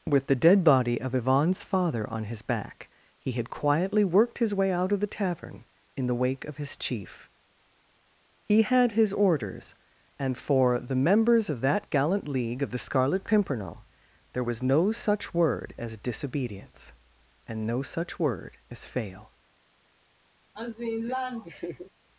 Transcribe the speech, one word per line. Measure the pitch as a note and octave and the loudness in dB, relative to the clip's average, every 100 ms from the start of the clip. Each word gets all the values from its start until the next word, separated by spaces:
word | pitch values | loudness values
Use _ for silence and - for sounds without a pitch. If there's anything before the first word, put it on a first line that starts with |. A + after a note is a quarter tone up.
| - | 2
With | C#3+ | 0
the | - | 2
dead | C3 E3 G3 | 4 6 6
body | D#3 C3 A#2+ A#2+ | 6 4 2 -2
of | B2+ | 0
Yvonne's | B2 A#2 C3+ D#3+ F#3 | 0 2 4 2 -2
father | - F#3+ F3+ A#2+ G#2+ | -2 0 0 0 -4
on | A2 | -4
his | G#2+ A2 | -4 -6
back | - A2+ - - - _ _ _ | -4 -4 -4 -14 -20 _ _ _
he | C3+ | -6
had | A#2+ A#2 | -4 -6
quietly | - D3 D3 F#3+ G#3+ | -2 0 2 2 2
worked | G3 F3 A#3 - | 4 4 2 0
his | A3+ | -2
way | G3 F#3+ | 0 0
out | F3+ F#3 | 0 0
of | G3 | 0
the | F#3+ | -2
tavern | - F#3+ F3 G#2+ G#2 - _ _ | -2 -2 -2 -8 -14 -18 _ _
in | - B2+ | -4 -2
the | |
wake | A#2+ B2+ C3+ | 0 0 -2
of | - C#3+ | -8 -8
his | C#3+ | -10
chief. | - - A2+ F2 - - _ _ _ _ _ _ _ _ _ _ _ - | -8 -6 -4 -6 -16 -20 _ _ _ _ _ _ _ _ _ _ _ 2
He | G#3+ | 2
had | G#3+ B3+ B3 | 4 4 4
his | G3+ G#3+ | 2 2
orders, | - G3+ D#3 G2 F2+ - - _ _ _ - | 4 2 2 -2 -8 -14 -20 _ _ _ -4
and | C3+ | -2
for | B2 - C3+ B2+ B2 | -2 0 4 4 2
the | B2 | 0
members | C3 C#3+ G#3+ A3+ A#3 G#3 | 0 4 4 4 2 2
of | B2 | 0
that | C3 F#3 - | 0 0 0
gallant | C#3 D3 G3 - | 0 2 0 0
League | C3 A#2 B2 | -2 -2 -2
of | B2+ | -2
the | A#2+ | -4
Scarlet | - C3+ C3 F#3+ | 0 2 2 0
Pimpernel | - G#3 G3 A#2+ F#2 - - _ _ _ _ | 2 0 2 -4 -4 -10 -18 _ _ _ _
there | B2 | -2
was | A#2+ A#2 | -2 0
no | B2+ C#3 G3 | 2 4 2
such | A3 - G#3 - | 0 0 0 -2
word | E3+ D#3+ G2 - - | 2 2 2 -4 -8
as | A#2 A2 | -8 -6
"disobedience" | B2 - C3+ C#3+ B2 G2+ B2+ - - - _ _ _ _ | -4 -4 -4 -4 -4 -6 -14 -18 -20 -20 _ _ _ _
and | - A2 A2 | -8 -4 -2
no | B2 | -2
such | C3+ - E3+ - | -2 -6 -6 -2
word | D#3 F#2 - - _ | -2 -2 -8 -16 _
as | A#2+ | -12
"fail." | - B2+ G#2+ F#2 A2+ _ _ _ _ _ _ _ _ _ _ _ _ G#3+ A#3+ A3 A#3 A3+ A#3 B3+ B3+ A#3 F#3 - F3 D3 - _ _ | -6 -6 -6 -12 -20 _ _ _ _ _ _ _ _ _ _ _ _ -10 -10 -6 -6 -4 -4 -4 -4 -8 -12 -10 -10 -10 -16 _ _